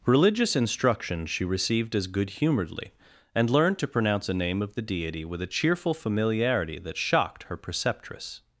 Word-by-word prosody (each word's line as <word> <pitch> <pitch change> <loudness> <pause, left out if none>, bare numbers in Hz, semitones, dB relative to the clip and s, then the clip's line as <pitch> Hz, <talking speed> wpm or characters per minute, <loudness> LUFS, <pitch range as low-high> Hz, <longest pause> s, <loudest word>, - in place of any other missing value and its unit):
Religious 205 - +5
instruction 115 - +1
she 90 - -2
received 110 +5 0
as 100 -3 0
good 100 +1 -2
humoredly, 120 - -1 0.4
and 115 0 +3
learned 160 +9 +4
to 140 - -2
pronounce 105 -5 0
a 95 - -1
name 90 +2 -1
of 105 0 -5
the 120 - -5
Deity 85 -7 -5
with 85 +2 -8
a 90 - -4
cheerful 170 - +1
familiarity 110 - 0
that - - -10
shocked - - +1
her - - -8
preceptress. - - -5
110 Hz, 165 wpm, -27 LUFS, 95-130 Hz, 0.4 s, Religious